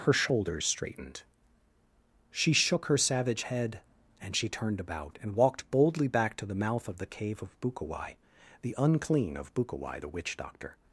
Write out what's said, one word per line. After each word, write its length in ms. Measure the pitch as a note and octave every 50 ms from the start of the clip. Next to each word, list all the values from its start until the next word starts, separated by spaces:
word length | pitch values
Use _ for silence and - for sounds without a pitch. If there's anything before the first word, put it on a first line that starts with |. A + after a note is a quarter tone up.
| -
Her 80 | D3+ C3+
shoulders 520 | - - - C#3 A2 G2 F2+ D#2+ D#2 -
straightened. 560 | - - - - - - - C2+ C2+ - - - _ _ _ _ _ _ _ _ _ _ _ _ _ _ _ _ _ _ _ _ _
She 220 | - - - E3 D3
shook 340 | - - - F3+ E3 -
her 100 | - D3
savage 460 | C3+ - - C3+ B2+ B2 B2+ A#2 -
head, 420 | - - B2+ B2 A#2+ A2+ A2+ G2 - _ _ _ _ _ _ _
and 160 | - G2+ F#2+
she 140 | - - G#2+
turned 320 | - - A2+ A2 G#2 F#2+
about 400 | F2+ E2+ E2+ D#2 D2 D2 - -
and 140 | - G#2+ G2
walked 340 | A2 B2 C3+ - - - _
boldly 380 | - C3 C#3+ E3 D#3 - C#3+ B2+
back 280 | A#2 A#2 A2+ A2 - -
to 80 | A2
the 100 | G2+ G2
mouth 320 | F#2+ G#2 A2 A#2+ A#2 - -
of 100 | F2+ F2+
the 80 | G2
cave 380 | - - - G#2+ G#2 G#2+ - -
of 160 | F#2 _ _
Bukawai, 560 | - B2+ B2+ - D#2 D2 - D2+ D2 - - _ _ _ _ _ - - - -
the 120 | - A#2+ -
unclean 600 | - C3+ D3+ D#3+ D3+ - - D#3+ D3 A2+ D#2+ C#2+
of 180 | C#2+ C#2+ - _
Bukawai, 460 | B2 B2 - - C#2 C2+ C2 C2 C#2
the 80 | C#2+ D2
witch 280 | C#2+ F2 - - -
doctor. 420 | - C2+ C#2+ - - - - - _ _ _